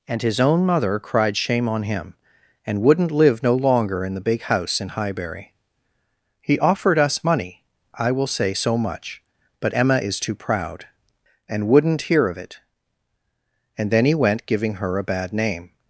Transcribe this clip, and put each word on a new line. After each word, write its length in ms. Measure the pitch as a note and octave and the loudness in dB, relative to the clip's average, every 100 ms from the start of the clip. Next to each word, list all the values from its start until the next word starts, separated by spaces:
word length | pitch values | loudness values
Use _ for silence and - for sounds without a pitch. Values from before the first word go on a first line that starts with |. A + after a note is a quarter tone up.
| - | -6
And 140 | A#2 | -4
his 180 | A#2 G#2+ | -2 2
own 260 | C3 E3 | 2 2
mother 340 | F#3 E3+ G#2 G#2 | 2 0 0 -4
cried 380 | - A#2 A2 G2+ | -2 0 0 -2
shame 320 | - A#2+ A#2+ | -2 -2 0
on 140 | A2 | -2
him, 320 | G#2 G2+ D#2+ - _ _ _ _ | -4 -4 -6 -18 _ _ _ _
and 160 | - G#2 | -6 2
wouldn't 300 | A#2+ E3 E3+ | 4 4 2
live 300 | D3+ D3+ A2+ | 4 4 4
no 120 | B2+ | 0
longer 480 | B2+ C3+ B2 G#2 F#2 | 2 2 2 0 -4
in 80 | F#2 | -4
the 80 | F#2+ | -4
big 220 | A2 A#2 | -2 -2
house 380 | - G#2+ F2 - | 0 -2 0 -6
in 80 | F#2+ | -6
Highbury. 640 | A2 G#2 F#2+ F2 E2+ - _ _ _ _ _ _ _ _ _ | -6 -6 -6 -8 -10 -16 _ _ _ _ _ _ _ _ _
He 180 | - C#3+ | -2 2
offered 400 | D#3 G3 G3+ D#3+ | 2 2 2 2
us 260 | D3 - | 2 0
money 400 | E3 D#3 F2+ - _ _ _ | 0 0 -2 -14 _ _ _
I 180 | - A#2+ | -4 -2
will 140 | C3 C3+ | 0 -2
say 280 | - G2 | -2 -2
so 240 | G2+ B2 A#2 | 0 0 0
much 440 | G#2+ E2 - - _ _ _ _ | -2 -4 -12 -16 _ _ _ _
but 160 | A2 | -2
Emma 240 | A#2+ C3 C3 | 2 2 2
is 240 | G2+ - | 0 -4
too 160 | - G#2 | -6 -6
proud, 500 | - G#2 E2 E2 - _ _ _ _ _ - | -2 -2 -2 -10 -18 _ _ _ _ _ -8
and 200 | G#2+ G#2 | -4 6
wouldn't 360 | C#3 D#3 D#3 | 6 6 -2
hear 240 | - E3 G#2 | 0 2 2
of 100 | F2 | -4
it. 220 | - - _ _ _ _ _ _ _ _ _ _ _ - | -12 -18 _ _ _ _ _ _ _ _ _ _ _ -6
And 140 | G#2 | 2
then 140 | A2+ C3 | 4 4
he 80 | |
went 320 | D#3+ A2+ A2 - | 4 2 2 -2
giving 300 | A2 A2 G2 | 0 0 -2
her 220 | G2 F#2 | -2 -2
a 60 | |
bad 300 | G2 F#2 F#2 | -2 -4 -4
name. 380 | G#2+ A2 E2+ F2 _ | -2 -2 -4 -10 _